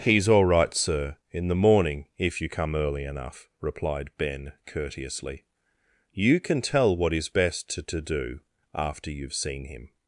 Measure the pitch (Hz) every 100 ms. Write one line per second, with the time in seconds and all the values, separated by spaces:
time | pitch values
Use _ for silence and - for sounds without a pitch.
0 | - 107 98 107 92 85 76 - - 76
1 | 71 69 _ 87 87 87 107 107 82 73
2 | 71 - 92 - 80 - 80 78 73 71
3 | 69 71 64 - - _ 78 - 80 71
4 | 69 - 76 69 69 _ - 80 71 69
5 | 67 - 69 69 _ _ _ _ _ _
6 | _ - 107 170 - 151 - 139 117 87
7 | 85 82 78 95 90 - - - 82 82
8 | 76 76 60 62 _ _ _ - 76 73
9 | - 71 67 - 73 67 67 62 60 _